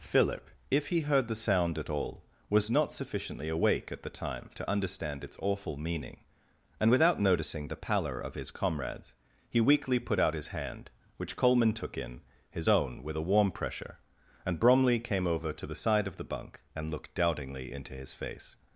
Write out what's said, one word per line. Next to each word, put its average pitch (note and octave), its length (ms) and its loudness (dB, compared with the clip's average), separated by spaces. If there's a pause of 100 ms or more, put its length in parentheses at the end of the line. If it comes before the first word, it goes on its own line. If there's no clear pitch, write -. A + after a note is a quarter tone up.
Philip, - 480 2 (200)
if D3 180 0
he E3+ 140 0
heard C#3 280 0
the A2 80 0
sound F2 400 2
at D2+ 120 -4
all, D2 340 -4 (260)
was G#3 200 4
not C#3 220 2
sufficiently D#2+ 560 -4
awake E2 460 2
at - 100 -10
the - 60 -6
time C2 460 -6
to - 140 -6
understand E2+ 540 -2
its - 160 -12
awful F#2 380 -2
meaning; D2+ 400 -4 (640)
and A2 100 4
without C#3 320 4
noticing D#2+ 460 2
the D#2+ 80 -6
pallor D#2 440 -2
of C2 140 -6
his C#2 160 -6
comrades, C#2 640 -4 (340)
he A#2 140 2
weakly B2+ 380 4
put A2 200 -2
out E2 140 4
his D#2 140 -4
hand, B1+ 420 -6 (280)
which - 180 -6
Coleman B2 380 4
took - 260 -6
in B1 220 -8 (280)
his E2+ 180 -2
own C#2 380 4
with D2+ 140 -4
a D#2+ 100 -2
warm G2+ 240 4
pressure, - 480 -6 (460)
and F2+ 120 0
Bromley B2 440 4
came F#2+ 260 0
over D#2+ 240 0
to D2+ 160 -8
the D2 80 -4
side G#2+ 320 0
of F2+ 80 -8
the - 80 -8
bunk A#1 380 -8 (120)
and D#2 180 -4
looked - 220 -8
doubtingly C#2 600 -2
into C2+ 200 -8
his C2+ 200 -8
face. - 440 -8 (220)